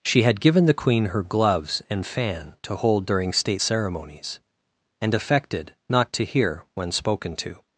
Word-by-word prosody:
She 125 - +5
had 115 -4 +3
given 170 +3 +6
the 150 - +6
Queen 120 -6 +1
her 100 +1 -3
gloves 105 -5 +1
and 95 -3 -4
fan 95 -12 -5
to - - -6
hold 105 -4 +1
during 95 -2 -1
State 100 -2 +1
ceremonies, 85 -10 -3 0.6
and 110 +1 -1
affected 115 +6 -1
not 125 -1 +2
to 115 - -1
hear 95 - -1
when 90 -2 -6
spoken 95 -3 -2
to. - - -7
105 Hz, 170 wpm, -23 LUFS, 90-115 Hz, 0.6 s, given